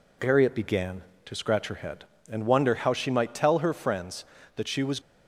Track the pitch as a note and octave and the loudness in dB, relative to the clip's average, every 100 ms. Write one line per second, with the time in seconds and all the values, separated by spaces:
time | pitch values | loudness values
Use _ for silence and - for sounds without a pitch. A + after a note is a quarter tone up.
0 | _ _ B2 C#3 C3 - G2 G2+ F#2 F#2 | _ _ 2 4 4 0 -2 -2 -2 -10
1 | - _ - - - G#2+ - G#2 E2 - | -16 _ -14 -8 0 0 0 -10 -10 -12
2 | - _ - A2 A2 C3 C3+ A2+ B2+ B2 | -16 _ -10 -4 2 4 4 2 0 0
3 | - B2 A#2 - D3+ D#3+ E3 D3+ C3 G2 | 0 0 -2 0 2 2 0 -2 -4 -4
4 | F2+ - - - - - A2 - C3+ C3+ | -6 -14 -18 -20 -16 -8 -6 -2 -2 -4
5 | _ _ | _ _